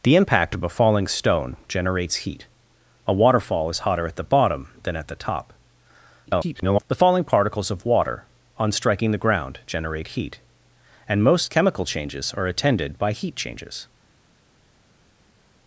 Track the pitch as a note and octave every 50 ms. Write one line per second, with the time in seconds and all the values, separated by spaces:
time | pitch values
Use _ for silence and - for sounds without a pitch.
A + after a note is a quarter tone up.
0 | - B2+ D3 F#3 G3+ - - F#2+ E2+ - - F2 E2 E2+ - - A#2+ A2 G#2+ G#2
1 | G2 E2+ - - - A#2 F#2 D#2+ C2+ B1+ - - - - - F#2 F2 F#2 F#2 F2+
2 | F2+ F2 - - - - C#2 - - _ _ _ _ _ _ _ _ _ _ _
3 | _ - G2 G2 A2 B2+ B2+ A#2 - - F#2+ E2 D#2 E2 E2 - - G2+ F#2 E2+
4 | E2+ D#2+ - - E2 - C3+ C#3 B2+ G2 D#2 C#2 C2 - _ - - F#2 E2+ D#2+
5 | D2+ - - - - - F#2+ D2 - _ - _ _ _ _ _ _ _ _ -
6 | _ _ _ _ _ - G2 F2+ - F3 C#3+ - F#2 F#2+ G2 G2+ - _ B2+ -
7 | F3+ F3+ F3+ F#3 E3+ - - G#2 G2+ G#2 - G#2+ G2 - G#2 F#2 - A#2 A#2+ G2+
8 | E2 - A#1 - - _ _ _ _ _ _ - A2+ G#2+ G2+ - - A#2+ G2+ -
9 | A2+ A2 G#2+ G2 - A2+ G#2+ F2 C#2 C2 - - _ - - E2 D#2+ D#2+ D#2+ D#2
10 | D#2 - - B2+ F2+ - - - _ _ _ _ _ _ _ _ _ _ _ _
11 | _ - G#2 G#2 G#2 B2+ F3 F3 - - - D#3+ F#3 F#3+ - - F2+ - - D#2+
12 | D2 C#2+ - C#2 C2 - - - F#2+ F#2 F2+ - - C#3+ B2+ F2+ D2+ C#2+ D#2+ -
13 | G#2 G#2 G#2+ - - F3+ - - - A#1+ A#1+ - - - - - - _ _ _
14 | _ _ _ _ _ _ _ _ _ _ _ _ _ _ _ _ _ _ _ _
15 | _ _ _ _ _ _ _ _ _ _ _ _ _